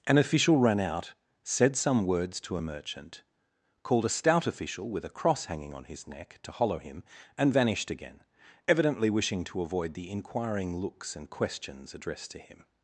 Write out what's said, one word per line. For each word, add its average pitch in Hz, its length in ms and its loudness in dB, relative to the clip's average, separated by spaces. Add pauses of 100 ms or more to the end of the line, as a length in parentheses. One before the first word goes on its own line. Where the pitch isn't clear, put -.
An 139 100 8
official 151 400 6
ran 113 220 6
out, 85 340 -2 (300)
said 131 320 4
some 120 300 2
words 90 360 0
to - 160 -6
a 80 60 -4
merchant, 76 600 -10 (640)
called 117 220 2
a 107 40 2
stout 160 380 2
official - 420 -6
with 90 140 -4
a - 60 -10
cross - 360 0
hanging 73 280 -8
on 67 100 -14
his - 240 -14
neck 73 360 -16
to - 80 -12
hollow 104 280 0
him, 73 240 -12 (340)
and 139 160 4
vanished 120 380 2
again, - 320 -10 (460)
evidently 147 420 4
wishing 104 360 0
to 92 160 -6
avoid 85 340 -2
the 90 160 -10
inquiring 101 680 -4
looks - 380 -8
and 76 160 -12
questions - 640 -6
addressed - 380 -8
to - 60 -14
him. - 260 -20 (180)